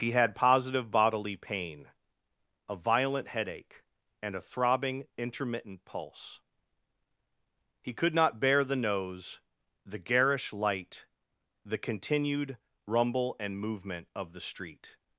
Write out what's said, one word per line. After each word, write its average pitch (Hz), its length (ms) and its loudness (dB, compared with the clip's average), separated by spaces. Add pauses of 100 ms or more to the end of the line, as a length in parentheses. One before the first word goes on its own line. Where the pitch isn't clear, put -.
He 117 120 0
had 117 200 4
positive 127 560 4
bodily 107 460 4
pain 87 540 -8 (760)
a 104 80 -6
violent 127 520 0
headache, 95 560 -8 (380)
and 104 120 -6
a 92 60 -6
throbbing 131 680 0 (100)
intermittent 120 680 -6
pulse. - 560 -10 (1400)
He 127 100 -6
could 165 220 0
not 156 260 4
bear 139 240 4
the 135 120 0
nose, 98 640 -2 (440)
the 101 140 -8
garish 127 560 0
light, 101 500 -2 (600)
the 104 120 -4
continued 143 760 -2 (300)
rumble 120 540 2
and 101 200 -4
movement 95 560 -4
of 90 160 -6
the 87 80 -12
street. - 560 -12 (240)